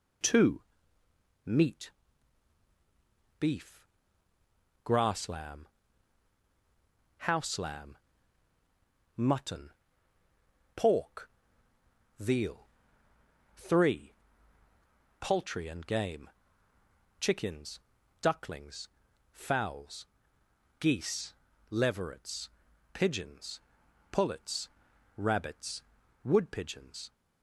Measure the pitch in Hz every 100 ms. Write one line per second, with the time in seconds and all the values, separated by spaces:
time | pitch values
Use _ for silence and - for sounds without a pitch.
0 | _ _ - 233 143 - _ _ _ _
1 | _ _ _ _ - 120 160 - - _
2 | _ _ _ _ _ _ _ _ _ _
3 | _ _ _ _ 156 147 - - _ _
4 | _ _ _ _ _ _ _ _ - 117
5 | 117 98 - 82 76 73 76 _ _ _
6 | _ _ _ _ _ _ _ _ _ _
7 | _ _ - 165 - - 82 73 71 -
8 | _ _ _ _ _ _ _ _ _ _
9 | _ - 123 135 - 76 71 _ _ _
10 | _ _ _ _ _ _ _ - 226 143
11 | - - - _ _ _ _ _ _ _
12 | _ - 104 127 101 - _ _ _ _
13 | _ _ _ _ _ - - 170 170 90
14 | - _ _ _ _ _ _ _ _ _
15 | _ _ - 190 - 90 80 85 82 110
16 | 98 76 69 _ _ _ _ _ _ _
17 | _ _ - 190 98 76 76 - _ _
18 | _ _ 160 160 - 73 71 - - _
19 | _ _ _ - - 135 101 71 71 -
20 | - _ _ _ _ _ _ _ 160 107
21 | - - - _ _ _ _ 110 127 101
22 | 85 65 - - - _ _ _ _ -
23 | 185 113 71 71 - - _ _ _ _
24 | _ - 175 82 - - - _ _ _
25 | _ - 104 107 80 - - - _ _
26 | _ _ 117 196 160 - 80 69 65 -
27 | - _ _ _